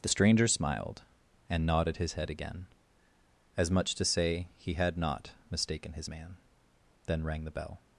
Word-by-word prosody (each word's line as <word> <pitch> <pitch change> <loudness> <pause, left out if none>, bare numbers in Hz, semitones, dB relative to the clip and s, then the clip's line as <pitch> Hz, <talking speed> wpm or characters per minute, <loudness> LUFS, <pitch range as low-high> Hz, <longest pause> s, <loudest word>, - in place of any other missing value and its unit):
The - - -1
stranger 110 +3 +7
smiled, 110 - +1 0.5
and 80 -1 0
nodded 80 0 +2
his 85 -3 -2
head - - -4
again: 90 +2 -9 0.9
as 85 -2 +3
much 95 -1 +2
to - - -1
say, 85 +1 +2
he 90 - -5
had 90 -1 +1
not 80 -5 -3 0.2
mistaken 75 - -3
his - - -8
man; 80 +4 -11 0.7
then 80 -1 -1
rang 80 0 -4
the 80 -1 -11
bell. - - -9
85 Hz, 165 wpm, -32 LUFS, 80-90 Hz, 0.9 s, stranger